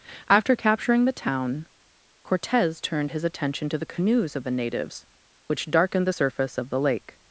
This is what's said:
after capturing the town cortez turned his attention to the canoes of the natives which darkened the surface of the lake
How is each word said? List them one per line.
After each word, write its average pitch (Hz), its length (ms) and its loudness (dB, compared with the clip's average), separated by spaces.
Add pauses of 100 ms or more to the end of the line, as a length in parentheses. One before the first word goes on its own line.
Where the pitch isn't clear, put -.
(280)
after 214 260 4
capturing 240 500 2
the 254 80 0
town 135 540 -2 (560)
cortez 185 580 0
turned 147 300 -2
his 156 120 -4
attention 151 460 -2
to 156 80 -2
the 147 80 -4
canoes 196 500 0
of 131 80 -4
the 127 80 -4
natives 120 540 -4 (420)
which - 240 -2
darkened 180 360 4
the 185 60 0
surface 135 480 0
of 127 120 -4
the 135 100 -2
lake 135 400 -2 (120)